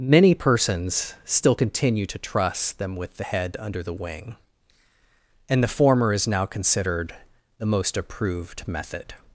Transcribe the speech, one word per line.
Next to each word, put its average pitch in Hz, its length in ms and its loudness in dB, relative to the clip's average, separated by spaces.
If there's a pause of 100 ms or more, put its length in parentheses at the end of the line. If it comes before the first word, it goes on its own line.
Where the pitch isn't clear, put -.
Many 170 300 8
persons 98 800 0 (120)
still - 280 2
continue 113 540 0
to 98 140 -8
truss - 520 -2
them 95 240 -8
with 90 220 -8
the 101 80 -8
head 92 360 -4
under 98 240 -8
the 85 120 -6
wing, 87 420 -10 (1120)
and 127 160 4
the 117 40 0
former 123 440 4
is 104 160 0
now 98 160 0
considered 92 680 -2 (440)
the 113 60 -8
most 107 320 0
approved 90 720 -6
method. 85 460 -8 (200)